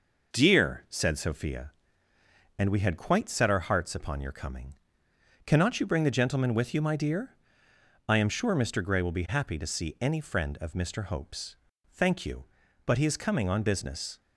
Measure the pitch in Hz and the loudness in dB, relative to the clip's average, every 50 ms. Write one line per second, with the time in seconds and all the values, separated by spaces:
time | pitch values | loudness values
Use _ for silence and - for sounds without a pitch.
0 | _ _ _ _ _ _ - 117 135 190 202 151 92 69 65 - - _ - - | _ _ _ _ _ _ 2 6 6 8 8 6 6 4 0 -8 -12 _ -6 0
1 | - 85 78 - - 85 73 - - 78 65 62 71 73 _ _ _ _ _ _ | 0 0 0 0 -4 -4 -4 -4 -6 -6 -6 -6 -10 -12 _ _ _ _ _ _
2 | _ _ _ _ _ _ _ _ _ _ _ - 101 98 98 104 98 101 82 - | _ _ _ _ _ _ _ _ _ _ _ -2 0 2 2 2 2 0 -2 -2
3 | - - 170 214 233 - - - 123 104 101 92 - - 107 90 87 - - - | 0 2 2 2 2 -2 0 2 4 4 4 2 2 0 0 0 0 -2 -8 -8
4 | - - 73 71 69 67 - - - 71 65 62 62 67 71 _ _ _ _ _ | -6 -6 -6 -4 -6 -8 -8 -8 -10 -8 -8 -10 -12 -14 -16 _ _ _ _ _
5 | _ _ _ _ _ _ _ _ _ - 156 147 175 240 - - - 196 170 160 | _ _ _ _ _ _ _ _ _ 2 4 4 4 2 0 -2 -2 0 0 2
6 | 156 143 113 135 123 127 143 135 131 123 113 110 123 123 - 151 151 156 156 143 | 2 2 2 2 0 2 2 0 0 2 2 0 0 0 -2 -2 -2 -2 -2 -2
7 | 151 147 156 190 254 - _ _ _ _ _ _ _ _ _ _ _ _ _ _ | -2 -2 -2 -4 -6 -10 _ _ _ _ _ _ _ _ _ _ _ _ _ _
8 | _ - 110 110 107 107 - - - 240 196 139 117 - - 110 90 101 98 92 | _ 2 4 4 4 4 2 0 0 2 2 2 2 0 0 -4 0 2 2 2
9 | 90 87 82 90 87 - - 143 135 - 87 76 80 90 - - 85 78 - _ | 2 2 0 -2 -2 -2 -2 -2 -2 -2 -4 -6 -4 -6 -4 -4 -4 -6 -4 _
10 | 117 139 160 156 147 - - 95 78 73 73 - - 82 - 90 90 - - 113 | -2 -2 -2 -2 -6 -2 -2 0 0 0 -4 -6 -8 -6 -2 -2 -4 -2 -4 -6
11 | 98 - 90 69 67 - - - - - - _ _ _ _ _ _ _ _ - | -6 -4 -6 -6 -6 -10 -12 -12 -12 -12 -14 _ _ _ _ _ _ _ _ 0
12 | 185 185 185 185 - - 62 62 65 _ _ _ _ _ _ _ _ - 120 120 | 2 2 2 0 -4 -8 -8 -8 -12 _ _ _ _ _ _ _ _ 0 0 2
13 | 151 151 147 - - 220 208 151 101 90 92 107 104 110 98 90 - 67 69 - | 2 0 0 -2 -4 -2 0 0 0 0 0 0 2 0 0 0 -4 -8 -8 -8
14 | - - - _ _ _ _ | -10 -12 -12 _ _ _ _